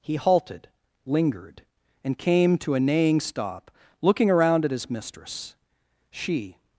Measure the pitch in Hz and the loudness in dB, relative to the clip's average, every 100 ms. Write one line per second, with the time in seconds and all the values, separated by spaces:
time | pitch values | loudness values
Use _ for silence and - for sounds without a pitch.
0 | - 151 190 185 - 85 - _ _ _ | -6 -2 2 2 0 -18 -18 _ _ _
1 | 131 151 160 98 90 - _ _ _ _ | -2 0 0 -2 -14 -20 _ _ _ _
2 | 131 135 - 175 180 180 - 135 135 156 | -8 -4 0 2 4 2 0 0 2 2
3 | 160 156 - - 101 90 - _ _ _ | 2 0 -2 -8 -10 -10 -20 _ _ _
4 | 170 208 214 175 165 165 151 127 - 117 | 0 2 2 4 4 2 0 -4 -6 -10
5 | - - 78 - - _ _ _ _ _ | -10 -18 -16 -16 -16 _ _ _ _ _
6 | _ - - 156 98 90 _ | _ -10 -4 -4 -6 -16 _